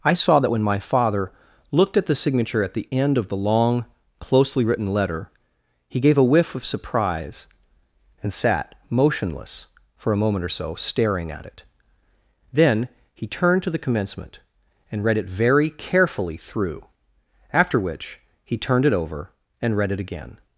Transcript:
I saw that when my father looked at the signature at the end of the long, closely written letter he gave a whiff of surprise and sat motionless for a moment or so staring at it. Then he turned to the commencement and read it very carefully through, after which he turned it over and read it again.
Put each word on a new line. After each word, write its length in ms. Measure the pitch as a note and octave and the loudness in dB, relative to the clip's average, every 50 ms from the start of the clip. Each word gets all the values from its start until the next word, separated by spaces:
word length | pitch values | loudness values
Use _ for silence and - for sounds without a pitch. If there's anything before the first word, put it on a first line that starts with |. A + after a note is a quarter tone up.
| - | 4
I 100 | D3 F3+ | 2 2
saw 260 | - - - D#3+ C#3+ | 4 4 6 6 6
that 120 | B2 - | 4 2
when 140 | A#2 A2 G#2+ | 0 0 2
my 160 | G#2 G2+ G2 | 0 0 -2
father 540 | - - - B2+ A#2+ A2 G#2 G2+ F#2+ - _ _ _ _ _ _ _ _ | -2 0 0 2 2 2 0 -2 -4 -6 _ _ _ _ _ _ _ _
looked 260 | - D3+ F#3+ F#3+ - | 2 2 2 4 2
at 80 | G#3 F#3+ | -2 0
the 100 | - D3 | 0 -2
signature 480 | - - D3 C3 B2 A2+ - - A2+ G2+ | 0 0 0 0 0 -2 0 0 -2 -2
at 100 | F#2 - | -2 -4
the 140 | A2+ - _ | -8 -6 _
end 260 | C3 C3 C3+ D3 C#3 | -2 0 0 2 2
of 100 | C3 G2 | 0 0
the 100 | - G2+ | -2 -4
long, 480 | G2 G2 G#2 A2 A2+ A#2 A#2 A#2+ A#2+ A#2 - _ _ _ _ _ _ | -2 0 2 2 4 4 2 0 -2 -4 -8 _ _ _ _ _ _
closely 460 | - - C3+ C3 C3+ - - C3 A#2+ | -4 2 4 4 4 4 2 0 0
written 220 | A2 A#2 - G#2+ | 0 0 0 -2
letter 440 | G2 G2 G#2 G2 F2 E2 E2 - _ _ _ _ _ _ _ _ _ _ _ _ _ | -2 0 0 0 -2 -4 -8 -8 _ _ _ _ _ _ _ _ _ _ _ _ _
he 100 | - C3 | -4 2
gave 160 | B2 D3 D3+ | 4 4 6
a 60 | C#3 C3 | 6 4
whiff 320 | B2 C#3 E3 E3+ - - | 6 4 4 2 0 -6
of 100 | C3 - | -10 -8
surprise 840 | - - - - - - A#2+ G#2 F#2 E2+ E2 C#2 C#2+ - - - _ _ _ _ _ _ _ _ _ _ _ _ _ _ _ | -6 -8 -8 -6 -4 -2 -2 0 0 -2 -4 -6 -10 -12 -14 -18 _ _ _ _ _ _ _ _ _ _ _ _ _ _ _
and 120 | - G#2+ - | -6 -6 -4
sat 420 | - - A#2 G2 D#2 - - - _ _ _ | 0 0 2 2 0 -2 -8 -16 _ _ _
motionless 760 | A#2 B2 C#3 D3+ C#3+ - A2+ F2+ D2+ B1 A1 - - - - _ _ _ _ _ _ | 0 2 2 2 2 0 -4 -6 -6 -8 -10 -10 -10 -12 -12 _ _ _ _ _ _
for 180 | _ - A#2 G#2+ | _ -2 0 0
a 40 | |
moment 260 | G2+ G#2+ A2 G2+ F#2+ E2+ | 2 2 0 0 -2 -4
or 40 | F2 | -6
so 260 | - - F2 D#2+ E2 | -6 -6 -6 -8 -6
staring 560 | - - - - - A2+ G#2+ G2 F2+ E2+ D#2+ | -6 -8 -4 -2 0 0 0 0 -2 -4 -8
at 160 | D2+ D2+ - | -10 -12 -14
it. 160 | - _ - - _ _ _ _ _ _ _ _ _ _ _ _ _ _ _ _ _ - | -18 _ -20 -20 _ _ _ _ _ _ _ _ _ _ _ _ _ _ _ _ _ 4
Then 360 | C#3+ E3 C#3+ A2 G#2+ B2+ C3 _ _ _ _ _ | 4 6 6 4 2 0 -4 _ _ _ _ _
he 100 | - A#2 | -12 -10
turned 380 | G#2 - - F3+ F3 F3+ F#3+ - | -10 -4 0 2 2 2 2 0
to 80 | F3 | -2
the 80 | D#3+ D#3+ | -6 -4
commencement 600 | - C3+ A#2+ G#2+ G2 G2 - - D#2+ - - - _ _ _ _ _ _ _ _ _ _ | -2 0 0 0 0 -2 -6 -12 -14 -14 -18 -20 _ _ _ _ _ _ _ _ _ _
and 120 | A2+ G#2 G2+ | -6 -2 0
read 140 | A2+ G#2+ | 2 0
it 80 | G#2+ G2 | 0 -2
very 460 | F#2 F#2 F#2+ A2+ A#2+ C3+ D3 D3+ D#3+ | -4 -4 0 2 4 4 2 2 0
carefully 680 | D3+ - - - - F#3 F#3 E3 - - F#2+ F2 D#2+ | -6 -12 -8 0 2 2 2 2 0 -6 -6 -6 -6
through, 480 | - - - - A2 G2+ E2+ D2 - - _ _ _ _ _ _ _ _ _ _ _ _ _ - | -10 -14 -8 -4 -4 -2 -2 -4 -8 -14 _ _ _ _ _ _ _ _ _ _ _ _ _ -2
after 260 | D#3 F3+ - - A#2+ | 0 0 0 0 -2
which 420 | F#2+ F2 D#2 - - - - _ _ _ _ _ _ | -2 -4 -6 -8 -14 -16 -18 _ _ _ _ _ _
he 140 | _ B2 | _ -8
turned 280 | A2 - - B2+ B2 C3+ | -6 -2 0 0 2 2
it 80 | D3 A2 | 2 0
over 380 | F2+ E2 D2+ D#2+ D2 - - _ _ _ _ _ _ - | 0 -2 -6 -8 -12 -12 -14 _ _ _ _ _ _ -4
and 140 | A#2 A2 | -2 0
read 140 | G2+ G#2 F#2+ | 0 -2 -2
it 80 | G2 F#2+ | -2 -6
again. 400 | F#2+ F2+ - D#2 - A1+ - - _ _ _ | -6 -8 -10 -12 -12 -16 -18 -20 _ _ _